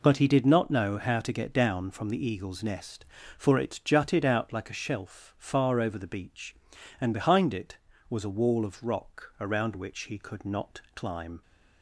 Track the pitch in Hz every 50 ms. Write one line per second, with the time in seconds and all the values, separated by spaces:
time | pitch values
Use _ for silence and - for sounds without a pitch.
0 | - 147 139 - 143 135 143 135 117 135 156 175 - - 151 123 104 101 101 104
1 | - 127 120 113 110 - 110 117 113 - - 131 123 113 95 90 92 95 - -
2 | 110 104 113 - - 117 110 92 98 95 92 92 107 107 98 - - - - -
3 | - - - - - - - - - - 135 131 135 - - - _ - 147 147
4 | 143 - - 165 143 135 123 113 - - - 110 - - 104 - - - 143 101
5 | 95 - - - - - _ _ - - - 139 131 131 127 120 113 113 101 104
6 | 98 90 - 98 90 - _ - - - - _ _ _ - - - - - -
7 | 131 120 107 110 - 147 180 196 185 143 101 92 87 _ - _ _ _ _ _
8 | _ _ 120 107 98 104 95 104 117 120 120 117 110 101 - - - 117 110 92
9 | - - _ - - - _ _ 110 98 107 104 110 113 98 92 95 - - -
10 | - - 110 98 - - 110 101 - 98 101 98 - _ _ - - _ _ -
11 | - 104 87 85 82 85 85 82 _ _ _ _ _ _ _ _